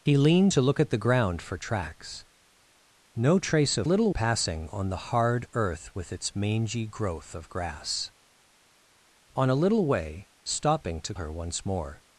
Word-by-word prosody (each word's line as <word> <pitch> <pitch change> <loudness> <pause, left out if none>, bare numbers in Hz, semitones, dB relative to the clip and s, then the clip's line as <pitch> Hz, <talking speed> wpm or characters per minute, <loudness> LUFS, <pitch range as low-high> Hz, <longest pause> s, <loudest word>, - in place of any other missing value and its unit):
He 145 -1 +5
leaned 175 +7 +7
to 145 - +4
look 140 +4 +3
at 155 - +3
the 125 - +2
ground 115 -6 +2
for - - -8
tracks. - - -7 0.9
No 140 +11 +5
trace 150 -6 +3
of - - -1
little 195 +5 +3
passing 110 - 0
on 95 +1 -5
the 95 - -7
hard 120 +1 +2
earth 90 -8 -3
with 90 -3 -9
its 90 - -4
mangy 110 +2 -2
growth 100 -7 -7
of - - -13
grass. - - -4 1.2
On 130 0 +2
a 130 - +4
little 195 +7 +4
way, 95 - -2 0.2
stopping 150 - 0
to - - -6
her 85 -5 -9
once 85 -1 -6
more. 90 -7 -6
115 Hz, 165 wpm, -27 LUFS, 90-145 Hz, 1.2 s, leaned